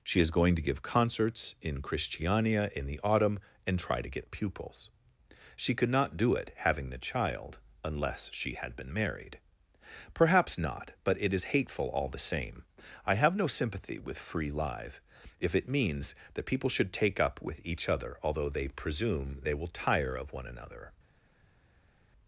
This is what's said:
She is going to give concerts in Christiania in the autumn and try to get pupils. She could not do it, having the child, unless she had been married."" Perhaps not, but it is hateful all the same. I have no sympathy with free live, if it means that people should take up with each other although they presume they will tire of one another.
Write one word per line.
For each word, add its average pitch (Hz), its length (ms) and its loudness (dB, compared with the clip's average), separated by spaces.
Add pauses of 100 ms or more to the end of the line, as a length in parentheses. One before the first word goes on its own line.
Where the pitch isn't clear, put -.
She - 160 2
is 82 120 6
going 87 240 6
to 82 60 0
give 69 200 -2
concerts 117 800 2
in 69 200 -4
Christiania 104 920 2
in 69 100 -4
the 71 180 -6
autumn 104 360 4 (280)
and 92 100 2
try 62 240 0
to - 80 -6
get - 220 -8
pupils. - 580 -6 (680)
She - 200 2
could 120 140 4
not 123 280 2
do 113 160 4
it, - 240 -2
having 71 320 0
the 64 80 -8
child, 64 640 -2 (240)
unless 73 500 -2
she - 200 -4
had 60 220 -8
been 65 180 -10
married."" 85 460 -4 (760)
Perhaps 165 440 6
not, 76 360 -4 (100)
but 95 160 2
it 101 140 2
is 92 220 2
hateful 92 340 0
all 69 180 -2
the 65 120 -4
same. - 460 -2 (400)
I 98 100 2
have 151 200 4
no 202 100 2
sympathy 98 540 0
with - 180 -8
free 78 320 -4
live, 65 520 -4 (380)
if 87 140 0
it - 140 2
means 92 480 0 (200)
that - 100 -4
people 135 240 0
should 101 240 2
take - 260 2
up 76 220 0
with - 240 -8
each 85 240 -2
other 62 340 -2
although 76 240 0
they 71 220 -2
presume 76 720 -2
they 73 140 0
will 78 120 -4
tire 76 480 0
of 67 160 -8
one 65 140 -8
another. 57 480 -14 (1300)